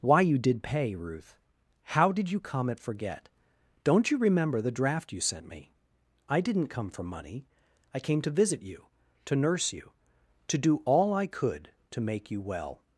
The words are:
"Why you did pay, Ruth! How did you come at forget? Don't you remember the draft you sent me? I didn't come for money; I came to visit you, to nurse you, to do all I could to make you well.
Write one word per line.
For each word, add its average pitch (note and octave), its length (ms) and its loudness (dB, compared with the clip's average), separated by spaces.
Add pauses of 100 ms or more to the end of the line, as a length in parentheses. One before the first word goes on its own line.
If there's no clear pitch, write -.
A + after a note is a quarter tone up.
"Why C#3+ 200 6
you D#3+ 180 4
did A#2 240 2
pay, B2+ 320 -4
Ruth! E2 420 -10 (460)
How E3+ 280 2
did F#3 200 -2
you G3+ 80 -4
come B2+ 320 -4
at A#2 80 -6
forget? G#2 500 -8 (540)
Don't F#3+ 260 6
you D4+ 80 2
remember E3+ 420 2
the A#2 120 0
draft C3+ 420 -2
you F#2 80 -8
sent E2 260 -4
me? D2+ 240 -16 (560)
I D3+ 140 2
didn't F#3 260 0
come G#2+ 220 -6
for F2 140 -10
money; F2+ 420 -10 (480)
I C3 60 -6
came D3+ 240 0
to D3+ 80 -2
visit F3+ 320 0
you, F#2 240 -14 (380)
to C#3+ 100 0
nurse D#3 360 0
you, - 200 -14 (560)
to D#3+ 100 0
do D3+ 280 2
all F3+ 280 4
I G3 140 -2
could E2 440 -6 (200)
to B2 100 -6
make G#2+ 300 -4
you G2+ 100 -4
well. E2+ 400 -8 (160)